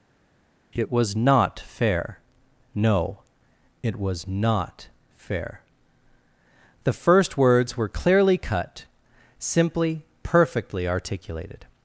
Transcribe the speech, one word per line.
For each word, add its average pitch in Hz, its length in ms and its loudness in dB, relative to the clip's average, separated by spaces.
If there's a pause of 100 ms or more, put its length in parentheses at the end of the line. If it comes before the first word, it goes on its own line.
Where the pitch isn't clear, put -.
(720)
It 113 160 -4
was 113 260 0
not 117 520 2
fair; 101 500 -2 (560)
no, 98 460 0 (600)
it 107 160 -4
was 95 280 -4
not 98 640 -2 (280)
fair. - 460 -8 (1200)
The 131 80 0
first 180 460 2
words 123 400 4
were 110 120 -2
clearly 190 480 2
cut, - 480 -6 (520)
simply 165 680 -2 (180)
perfectly 107 640 0
articulated. 87 800 -6 (180)